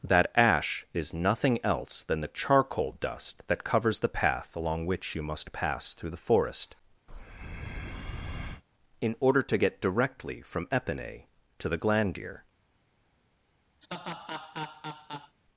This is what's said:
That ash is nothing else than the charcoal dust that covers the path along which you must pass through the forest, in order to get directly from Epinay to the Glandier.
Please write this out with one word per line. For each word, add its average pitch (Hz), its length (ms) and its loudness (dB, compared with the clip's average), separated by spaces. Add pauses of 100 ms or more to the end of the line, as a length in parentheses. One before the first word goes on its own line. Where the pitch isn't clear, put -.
That 90 300 4
ash 104 500 4 (120)
is 82 180 -2
nothing 101 500 2
else 76 380 -2
than 80 200 0
the 76 120 -6
charcoal 131 600 2
dust - 520 -6
that - 180 0
covers 110 360 2
the - 100 0
path - 460 0
along 82 320 -2
which 90 260 -2
you 82 80 -4
must 76 320 -6
pass 71 400 -2
through - 160 -6
the 80 80 -8
forest, - 580 2 (2250)
in 113 220 0
order 131 220 6
to - 140 0
get 95 260 2
directly 95 600 0
from - 300 -4
Epinay 62 540 -4 (340)
to - 100 -4
the - 80 0
Glandier. 107 680 0 (3250)